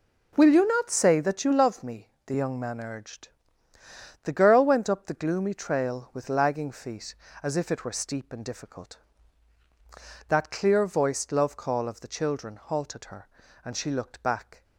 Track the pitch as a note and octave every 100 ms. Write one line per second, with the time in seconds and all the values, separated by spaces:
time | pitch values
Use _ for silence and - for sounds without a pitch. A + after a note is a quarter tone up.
0 | _ _ _ - D4+ D#4 G4+ A#4 A#4 -
1 | F#3 D#3+ E3 G3 C#4 C#4 C4 - B2 A2+
2 | - _ - C3+ C3+ B2+ B2 A#2 A2+ A2
3 | G#2 - - _ _ _ _ _ - -
4 | - - - C#3+ G3 A#3 C#4 C4 G3+ -
5 | - - D#3 F3+ G3 F#3+ - C#3 B2+ B2
6 | B2+ C3 - C3+ C#3+ D3+ D3 - - G#2+
7 | - - - - C#3+ D#3 E3+ E3 B2 -
8 | - C#3 - A#2 A#2 A#2 - - F2+ -
9 | _ _ _ _ _ _ _ _ - -
10 | - - - D#3 - - G3 G#3 G3+ E3
11 | C#3+ C#3 - C#3+ C#3+ - - B2 A#2 A2+
12 | - - D3+ C#3+ A2+ A2 - D3+ C#3+ A#2
13 | - G2 - _ _ - B2 A#2+ D3+ C3+
14 | A#2+ - B2+ A#2 - - _